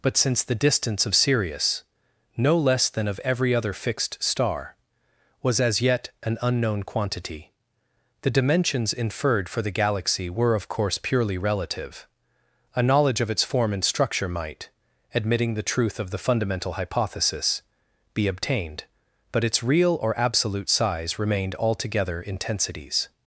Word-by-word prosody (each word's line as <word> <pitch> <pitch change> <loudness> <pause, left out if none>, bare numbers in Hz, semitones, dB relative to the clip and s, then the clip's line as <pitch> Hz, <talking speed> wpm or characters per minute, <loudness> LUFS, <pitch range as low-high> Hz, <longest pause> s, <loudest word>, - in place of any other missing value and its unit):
But 135 - 0
since 130 -3 +5
the 125 - -2
distance 115 -5 +3
of 100 -4 +2
Sirius, 105 - +3 0.5
no 145 +8 +3
less 130 -6 +4
than 110 -1 -3
of 100 -2 -4
every 130 -1 +1
other 115 -4 0
fixed - - -3
star, - - -1 0.7
was 125 -2 +2
as 120 -4 +2
yet 125 0 +1
an 115 0 -3
unknown 115 -4 0
quantity, 90 -7 -6 0.7
the - - 0
dimensions 135 -4 +2
inferred 115 -3 -1
for 115 - -3
the 105 -1 -4
Galaxy 95 -2 0
were 115 +4 +2
of 100 - -5
course 100 -5 -1
purely 115 -7 0
relative; 105 +1 -4 0.7
a 125 - +2
knowledge 130 -1 +4
of 115 - -1
its 110 - +3
form 120 -6 0
and 95 -2 0
structure 100 - +1
might 85 -3 -8 0.4
(admitting 120 0 0
the 105 -1 -3
truth 120 -3 0
of 105 -4 -5
the - - -6
fundamental 105 -7 -1
hypothesis) - - 0 0.5
be 105 - +1
obtained, 95 - -3 0.5
but 115 - 0
its 115 -1 +2
real 165 +7 +3
or 110 +1 -1
absolute 110 -5 +1
size 85 -7 +1
remained 100 -3 -1
altogether 105 -6 -2
intensities. 100 0 -2
110 Hz, 145 wpm, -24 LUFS, 100-125 Hz, 0.7 s, since